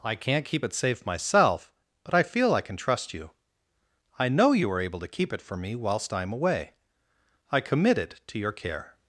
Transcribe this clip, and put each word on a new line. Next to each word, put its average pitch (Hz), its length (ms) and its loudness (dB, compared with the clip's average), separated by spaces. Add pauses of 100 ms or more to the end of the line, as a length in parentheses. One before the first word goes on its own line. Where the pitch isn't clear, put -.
I 113 120 -2
can't 139 300 0
keep 143 200 -2
it 107 100 -4
safe 127 320 0
myself, 95 680 2 (300)
but - 100 -2
I 175 100 6
feel 240 300 2
I 101 80 2
can - 160 -10
trust - 360 -2
you. 80 180 -10 (840)
I 127 120 2
know 214 220 6
you 151 200 2
are 92 80 0
able 92 200 -4
to 85 80 -8
keep - 260 -4
it - 80 -8
for 95 160 -10
me 98 180 -6
whilst 107 380 -2
I 95 80 -2
am 95 100 -4
away; 131 420 -2 (760)
I 139 80 2
commit 180 380 2
it - 300 -6
to 110 120 -8
your 104 120 -2
care." - 440 -8 (140)